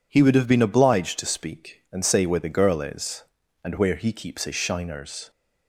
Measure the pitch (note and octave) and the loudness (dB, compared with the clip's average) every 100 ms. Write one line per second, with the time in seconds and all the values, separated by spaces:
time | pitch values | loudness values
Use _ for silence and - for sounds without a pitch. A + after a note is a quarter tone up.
0 | _ C#3 C3+ C3 A#2+ B2 A2 A2+ C3+ G#2+ | _ 4 6 4 4 2 4 4 4 4
1 | E2 - - - D#2+ D#2 - - _ F#2+ | -2 -8 -8 -8 -10 -14 -20 -20 _ -6
2 | - G#2+ F2+ E2+ E2 F2 G2 D#2+ C#2+ - | 0 0 2 -2 -2 0 2 0 -6 -10
3 | - - _ _ _ _ F2 F2 G2 D#2+ | -12 -12 _ _ _ _ -10 -2 -2 0
4 | A2 G#2 F2 - - - - F2+ F2 C#2+ | -6 -6 -14 -10 -8 -6 -4 -6 -6 -10
5 | D2 - - _ _ _ | -12 -16 -16 _ _ _